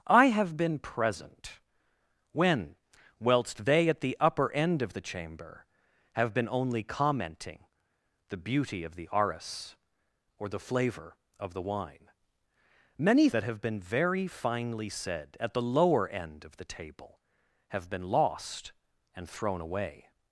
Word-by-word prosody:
I 245 +4 +11
have 210 - +2
been 165 -3 0
present 110 -5 -4 0.7
when, 155 - +2 0.4
whilst 120 -2 +2
they 165 +6 +6
at 160 -1 +2
the 130 -2 -2
upper 155 -3 +4
end 160 +1 +1
of 120 - -3
the 95 - -7
chamber 85 -4 -11 0.5
have 115 -1 +1
been 125 -2 0
only 125 -3 -1
commenting 120 - -2 0.6
the 100 - -7
beauty 110 - -2
of 80 0 -11
the 85 -2 -12
arras, 100 -5 -2 0.6
or - - -6
the - - -6
flavour 125 -2 -3 0.2
of 100 -3 -8
the 95 - -6
wine, 100 -6 -7 0.9
many 280 +9 +7
that - - +1
have 115 -3 -5
been 110 -1 -4
very 180 - +1
finely 115 - -4
said 75 -4 -6
at 115 - -4
the 125 - 0
lower 150 +8 +4
end 75 -3 -9
of - - -20
the - - -13
table 75 -3 -14 0.5
have 95 -3 -6
been 95 -3 -6
lost 90 - 0 0.4
and - - -12
thrown 95 -5 -4
away. 95 +3 -7
115 Hz, 145 wpm, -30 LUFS, 95-150 Hz, 0.9 s, I